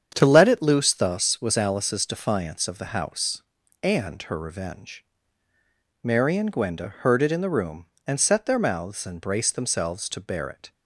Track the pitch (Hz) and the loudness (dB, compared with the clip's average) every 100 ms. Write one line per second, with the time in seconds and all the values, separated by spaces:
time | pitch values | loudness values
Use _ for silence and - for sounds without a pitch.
0 | _ - 139 151 208 254 151 143 - - | _ 4 8 10 8 6 4 4 2 2
1 | 95 87 - - 117 110 101 98 - 104 | 0 0 -2 -2 -2 0 0 0 -4 -4
2 | - - - 101 82 - - 90 95 107 | -6 -4 -2 -2 -4 -6 -8 -6 -6 -4
3 | 78 - - - _ _ _ _ 180 202 | -6 -6 -6 -6 _ _ _ _ -2 -2
4 | 92 76 - 82 80 87 92 73 - - | -4 -12 -8 -6 -6 -8 -10 -10 -16 -20
5 | _ _ _ _ _ _ _ _ _ _ | _ _ _ _ _ _ _ _ _ _
6 | 117 117 135 190 214 156 98 85 95 - | 0 2 2 0 -2 -2 -2 -4 -10 -2
7 | 131 123 151 165 190 147 87 78 - _ | 2 4 2 0 0 -2 -2 -8 -18 _
8 | - 139 - 208 - 254 160 87 90 101 | -6 -2 2 2 2 0 0 -2 -6 -10
9 | - 85 98 101 - - 123 - 85 90 | -10 -8 -4 -2 -2 -2 -4 -2 -2 -4
10 | - - 95 90 67 - - _ | -8 -10 -6 -6 -6 -10 -20 _